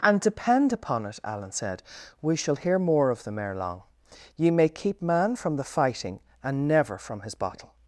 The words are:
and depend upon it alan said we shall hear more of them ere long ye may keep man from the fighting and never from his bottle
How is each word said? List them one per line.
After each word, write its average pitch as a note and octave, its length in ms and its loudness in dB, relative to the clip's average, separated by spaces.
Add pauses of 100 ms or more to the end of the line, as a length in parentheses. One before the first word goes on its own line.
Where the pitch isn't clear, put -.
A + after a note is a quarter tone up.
and G#3 180 4
depend A#3+ 540 2
upon A#2 320 -4
it G2+ 180 -10
alan G#2 280 -8
said F#2+ 320 -6 (380)
we D#3+ 140 0
shall D#3 200 0
hear F3+ 240 0
more D#3 300 4
of A#2+ 140 -2
them G#2 160 -6
ere G2+ 160 -4
long F#2 280 -6 (520)
ye E3 160 4
may E3 180 6
keep - 320 -4
man F3 340 2
from E3 240 -2
the C3+ 80 -4
fighting B2 560 -2 (220)
and C#3 260 0
never C#3+ 300 4
from G#2 220 -10
his G#2 140 -10
bottle - 380 -6 (140)